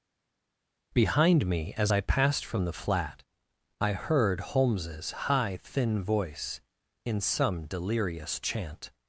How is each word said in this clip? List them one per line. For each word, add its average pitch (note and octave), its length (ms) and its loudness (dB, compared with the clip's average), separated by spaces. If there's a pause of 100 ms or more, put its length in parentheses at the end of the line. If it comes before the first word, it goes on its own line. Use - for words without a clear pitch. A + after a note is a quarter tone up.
(920)
Behind C#3+ 540 6
me E2+ 280 0
as G#2 180 2
I G2+ 100 4
passed C#3 440 0
from G2+ 220 -2
the E2+ 60 -2
flat F2+ 500 -2 (580)
I G#2 120 2
heard G2+ 480 2
Holmes's F2 720 0
high, A2+ 500 -2
thin A2+ 400 -2
voice F#2 580 -2 (460)
in A2 140 0
some F#2+ 460 -2
delirious F2 720 -2
chant. - 500 -8 (180)